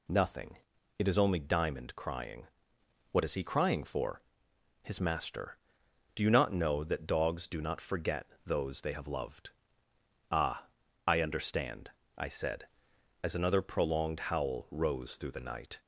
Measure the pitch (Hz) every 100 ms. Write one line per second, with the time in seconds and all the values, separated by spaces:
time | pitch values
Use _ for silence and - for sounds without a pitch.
0 | - 98 92 - - - _ _ _ -
1 | 98 90 101 90 73 85 82 67 62 -
2 | - 64 57 57 - _ _ _ _ _
3 | _ 95 80 98 87 139 185 82 - -
4 | 55 - _ _ _ _ _ _ - 104
5 | 87 82 - 53 - - _ _ _ _
6 | _ - 104 120 139 92 80 73 80 85
7 | 80 82 82 85 - 80 78 78 - 92
8 | 82 76 - - - 76 67 69 76 71
9 | 73 67 58 - - _ _ _ _ _
10 | _ _ _ 80 71 60 - _ _ _
11 | - 82 78 73 - 80 65 53 - _
12 | _ - 71 - 71 52 - _ _ _
13 | _ _ 90 87 90 98 - - 82 80
14 | 80 80 - 82 69 64 - 73 78 67
15 | 62 - 69 65 62 58 - -